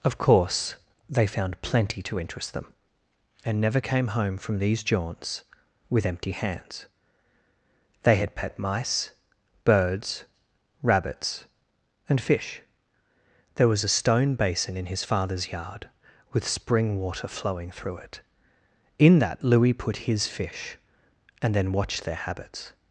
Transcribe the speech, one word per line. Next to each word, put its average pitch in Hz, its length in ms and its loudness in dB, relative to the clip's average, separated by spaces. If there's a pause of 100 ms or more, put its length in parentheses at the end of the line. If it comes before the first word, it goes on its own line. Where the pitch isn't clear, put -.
Of 139 140 0
course - 600 4 (300)
they 120 200 2
found 95 340 -4
plenty 107 420 -2
to 104 160 -6
interest - 360 -10
them - 180 -10 (720)
and 107 160 0
never 110 180 2
came 123 400 -2
home 98 180 -2
from 104 200 -4
these 107 260 0
jaunts 85 600 -4 (460)
with 113 160 2
empty 92 260 -4
hands. - 560 -8 (1160)
They 113 120 6
had 101 200 -2
pet - 240 -8
mice, 101 520 -4 (540)
birds, 98 600 2 (580)
rabbits, 98 600 0 (640)
and 135 120 4
fish. - 420 -2 (920)
There 123 140 6
was 107 140 2
a 101 120 -2
stone 127 420 2
basin 92 400 -2
in 92 100 -6
his 92 160 -6
father's 95 500 -2
yard, 92 380 -10 (440)
with 113 140 -2
spring 113 500 0
water 92 300 -6
flowing 87 440 -6
through - 260 -8
it. - 240 -18 (800)
In 160 200 10
that 101 240 0
Louis 120 300 6
put - 320 -6
his 107 220 0
fish - 500 -10 (640)
and 110 140 0
then 95 180 2
watched - 320 -2
their 80 180 -6
habits. - 500 -10 (180)